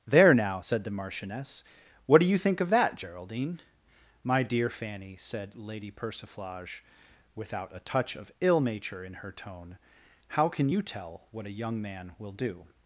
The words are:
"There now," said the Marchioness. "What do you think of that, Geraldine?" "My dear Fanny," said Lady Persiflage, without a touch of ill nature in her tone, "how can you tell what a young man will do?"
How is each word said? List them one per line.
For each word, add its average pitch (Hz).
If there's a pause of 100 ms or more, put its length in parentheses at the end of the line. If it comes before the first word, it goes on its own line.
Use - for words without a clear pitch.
"There 160
now," 101
said 104
the 107
Marchioness. 101 (420)
"What 151
do 175
you 190
think 185
of 175
that, 220
Geraldine?" 107 (640)
"My 127
dear 120
Fanny," 98
said 104
Lady 107
Persiflage, 95 (520)
without 101
a 92
touch -
of - (100)
ill 175
nature 104
in 92
her 98
tone, 90 (520)
"how 151
can 139
you 190
tell 87
what 107
a 104
young 113
man 95
will 104
do?" 95 (200)